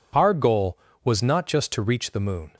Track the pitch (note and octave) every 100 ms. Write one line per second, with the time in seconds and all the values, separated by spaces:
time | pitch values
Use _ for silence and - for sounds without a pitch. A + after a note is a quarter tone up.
0 | _ C#3 F#3+ F3 B2 G#2+ F#2+ - _ _
1 | B2+ G#2+ B2 E3 - D3 - - G2+ A#2+
2 | - G#2+ G2+ F2+ D2+